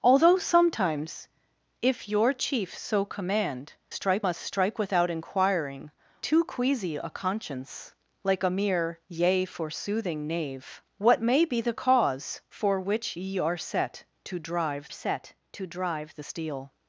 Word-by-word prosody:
Although 315 +9 +8
sometimes, 210 - +2 0.5
if 250 -4 +1
your 215 +5 +4
chief 250 - -2
so 205 -2 0
command, 185 -9 -2 0.2
strike 195 +1 0
must 180 -5 -1
strike 195 +3 0
without 180 -4 +2
inquiring 165 -4 -1 0.3
too 325 +2 +4
queasy 245 - -1
a - - -5
conscience, 185 -9 -5 0.3
like 190 -1 +1
a 185 - +4
mere 180 -4 0
yea 180 +2 +2
forsoothing 170 -1 -4
knave, 150 -5 -5 0.2
what 230 +3 +5
may 265 +8 +5
be 245 -7 0
the 235 - 0
cause 230 - +2
for 200 -2 0
which 210 +2 -2
ye 190 +2 -4
are 170 +1 +1
set 170 - -3 0.2
to 180 - -5
drive 160 -4 -3
set - - -5 0.2
to 190 - -7
drive 170 -3 -4
the 150 - -10
steel. 145 -3 -6
185 Hz, 140 wpm, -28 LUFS, 165-220 Hz, 0.5 s, Although